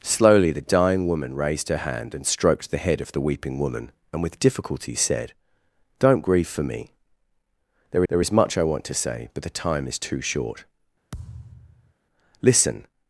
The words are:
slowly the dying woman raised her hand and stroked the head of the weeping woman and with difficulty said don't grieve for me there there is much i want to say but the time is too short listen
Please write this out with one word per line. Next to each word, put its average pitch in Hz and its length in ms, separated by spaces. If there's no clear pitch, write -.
slowly 104 480
the 71 100
dying 92 460
woman 71 280
raised 73 340
her 80 80
hand 58 380
and 69 100
stroked - 460
the 80 60
head 76 240
of - 100
the 71 100
weeping 69 380
woman 60 320
and 82 120
with 82 160
difficulty 67 560
said - 380
don't 131 240
grieve 90 260
for - 160
me 58 280
there 90 160
there 87 120
is 87 120
much 107 240
i 87 80
want 78 220
to 71 80
say 58 400
but - 80
the 82 80
time 76 360
is 62 120
too 67 240
short - 420
listen 82 440